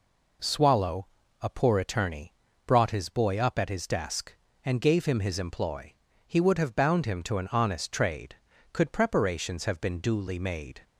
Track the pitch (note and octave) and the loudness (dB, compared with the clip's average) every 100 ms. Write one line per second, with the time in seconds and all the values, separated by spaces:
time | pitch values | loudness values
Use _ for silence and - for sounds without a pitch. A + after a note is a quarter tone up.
0 | _ _ _ _ - - C#3+ A#2+ F2+ F2+ | _ _ _ _ -6 4 4 6 2 -4
1 | - _ _ _ A2 - B2+ G2+ F#2 - | -8 _ _ _ -8 2 4 4 2 -2
2 | F#2 D#2 D#2 _ _ _ - B2 A2+ G#2+ | -2 -4 -12 _ _ _ 4 4 4 0
3 | F2 - G#2+ G2 B2 - G2 F#2+ - F2+ | -4 0 0 2 0 0 -4 -4 -4 -4
4 | D2+ - - _ _ _ C3+ B2+ D3+ E3+ | -4 -8 -10 _ _ _ -4 2 4 4
5 | D#3+ A#2+ G2 F2 F2 - F2 C#2+ C2+ _ | 2 0 0 -2 -6 -4 -4 -4 -12 _
6 | _ _ _ E3+ F3+ E3+ D3 B2+ C#3+ F3 | _ _ _ 2 2 2 0 0 2 2
7 | A2+ F2+ E2+ G2+ F2+ A#2 A2+ F2 - - | 0 -4 -2 -4 0 0 0 -2 -6 -2
8 | G#2 D2 - - _ _ _ - D#3 - | -2 -2 -12 -20 _ _ _ -2 -2 0
9 | A3+ F3 G2 E2+ - F2 - F2+ G2 F2 | 0 2 0 0 -6 -4 -4 -2 -4 -2
10 | A#2 A2 G2 F2 F#2+ E2 C#2+ - _ | -2 -2 -2 -4 -4 -4 -8 -16 _